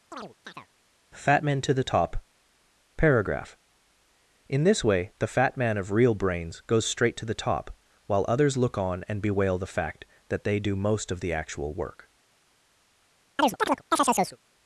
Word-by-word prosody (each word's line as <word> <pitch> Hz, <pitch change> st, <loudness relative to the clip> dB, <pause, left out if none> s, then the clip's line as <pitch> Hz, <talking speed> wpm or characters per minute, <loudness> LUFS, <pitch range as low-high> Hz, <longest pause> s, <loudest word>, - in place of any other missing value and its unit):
Fat 145 Hz, +2 st, +3 dB
Men 140 Hz, -2 st, 0 dB
to 145 Hz, -, +3 dB
the 130 Hz, -1 st, 0 dB
Top -, -, 0 dB, 0.7 s
paragraph -, -, +2 dB, 0.9 s
In 135 Hz, +3 st, +1 dB
this 210 Hz, -, +5 dB
way 100 Hz, -2 st, +2 dB
the 110 Hz, -, 0 dB
fat 125 Hz, +5 st, +2 dB
man 115 Hz, -5 st, 0 dB
of 100 Hz, -1 st, -5 dB
real 115 Hz, +3 st, +5 dB
brains 90 Hz, -4 st, -4 dB
goes 115 Hz, -1 st, +2 dB
straight 120 Hz, -2 st, +1 dB
to 110 Hz, -, -8 dB
the 110 Hz, -, -3 dB
top -, -, -3 dB, 0.3 s
while 100 Hz, -2 st, +1 dB
others 135 Hz, +4 st, +3 dB
look 125 Hz, -1 st, +1 dB
on 90 Hz, -3 st, -3 dB
and 105 Hz, -2 st, -5 dB
bewail 100 Hz, -3 st, +1 dB
the 95 Hz, -, -6 dB
fact -, -, -5 dB, 0.2 s
that -, -, -4 dB
they 105 Hz, 0 st, 0 dB
do 100 Hz, -1 st, -2 dB
most 105 Hz, +2 st, -1 dB
of 90 Hz, -1 st, -5 dB
the 90 Hz, -2 st, -3 dB
actual 75 Hz, -2 st, -5 dB
work. -, -, -9 dB
105 Hz, 145 wpm, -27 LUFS, 95-125 Hz, 0.9 s, this